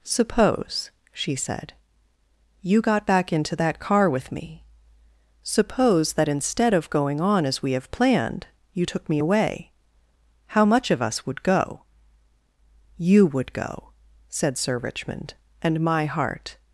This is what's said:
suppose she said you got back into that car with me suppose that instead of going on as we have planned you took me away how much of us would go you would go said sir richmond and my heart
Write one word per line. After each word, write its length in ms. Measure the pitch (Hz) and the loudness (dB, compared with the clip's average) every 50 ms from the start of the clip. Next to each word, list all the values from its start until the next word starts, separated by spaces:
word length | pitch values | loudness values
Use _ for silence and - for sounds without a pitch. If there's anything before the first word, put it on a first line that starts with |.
| _ | _
suppose 840 | - - - 226 - - - 220 165 - - - - - - - - _ _ _ _ | -4 0 0 0 0 4 4 4 4 4 0 -6 -8 -8 -10 -10 -10 _ _ _ _
she 240 | _ - - 170 139 | _ -8 -6 -6 -4
said 380 | 131 - - - - - - - _ _ _ _ _ _ _ _ _ _ _ _ _ _ _ _ _ | -4 -4 -6 -6 -8 -8 -14 -18 _ _ _ _ _ _ _ _ _ _ _ _ _ _ _ _ _
you 200 | - 175 196 226 | -2 2 2 2
got 240 | 220 233 214 208 208 | 4 2 0 0 2
back 260 | - 190 185 180 - | 2 2 2 2 0
into 240 | 180 156 151 - 170 | 0 -2 0 -2 -2
that 220 | 151 165 160 - - | -2 -2 -2 -2 -4
car 300 | - - 202 202 202 180 | -2 0 2 4 4 4
with 220 | 131 131 - - | 2 -2 -4 -6
me 320 | - - 165 156 160 - - - - _ _ _ _ _ _ _ _ _ _ _ _ _ _ | -10 -10 -10 -12 -16 -20 -20 -20 -20 _ _ _ _ _ _ _ _ _ _ _ _ _ _
suppose 720 | - - - 208 - - - 254 247 196 160 156 - - | -2 0 0 0 0 0 0 2 4 4 2 2 0 0
that 140 | - 156 | 0 0
instead 460 | 151 143 143 - - - - 233 240 214 | 0 0 -2 -4 -4 -2 0 2 2 2
of 160 | 170 156 - | 0 0 0
going 320 | - 151 143 139 147 147 | -2 -2 0 0 -2 -2
on 240 | 170 196 214 190 156 | 0 0 2 2 0
as 160 | 135 131 - | 0 -2 -2
we 120 | - 139 127 | -2 -2 -2
have 180 | 127 - - | -2 -4 -8
planned 560 | - - 247 269 247 160 113 - - - - - _ _ _ _ _ | -2 0 2 2 2 2 0 -2 -6 -10 -12 -16 _ _ _ _ _
you 120 | 180 | -4
took 260 | 175 - - 180 _ - | -4 -2 -4 -8 _ -2
me 100 | 160 | 0
away 540 | 147 147 160 202 220 196 - 50 - - _ _ _ _ _ _ _ _ _ _ _ _ _ _ _ _ _ | 0 2 2 2 2 0 0 -4 -8 -14 _ _ _ _ _ _ _ _ _ _ _ _ _ _ _ _ _
how 160 | - 214 214 | 2 4 4
much 260 | 208 220 254 - - | 6 4 2 2 0
of 120 | 175 123 | 0 0
us 240 | 123 110 - - - | 0 -2 -4 -6 -8
would 160 | - 131 - | -8 -8 -4
go 420 | - 185 190 165 - - - - _ _ _ _ _ _ _ _ _ _ _ _ _ _ _ _ _ _ _ _ _ _ _ - | -2 0 0 0 0 -2 -8 -18 _ _ _ _ _ _ _ _ _ _ _ _ _ _ _ _ _ _ _ _ _ _ _ -4
you 280 | 165 175 196 208 202 | 2 6 8 8 8
would 260 | 156 139 131 127 - | 6 4 -2 -4 -4
go 380 | - - - - - - - - _ _ _ _ _ _ _ _ | -6 -8 -8 -8 -10 -12 -14 -20 _ _ _ _ _ _ _ _
said 300 | - - - 147 127 | -6 -2 -2 -2 -2
sir 220 | - - - 127 120 | -2 -4 -4 -4 -4
richmond 560 | 110 - - - - - - - - 147 - _ _ _ _ _ | -6 -8 -10 -10 -10 -10 -10 -10 -12 -14 -16 _ _ _ _ _
and 180 | - 165 160 160 | -2 -2 0 0
my 260 | 160 165 165 160 151 | 0 0 0 0 -2
heart 500 | 147 143 160 139 - - - _ - - _ _ _ | -2 -2 -4 -4 -4 -6 -8 _ -18 -18 _ _ _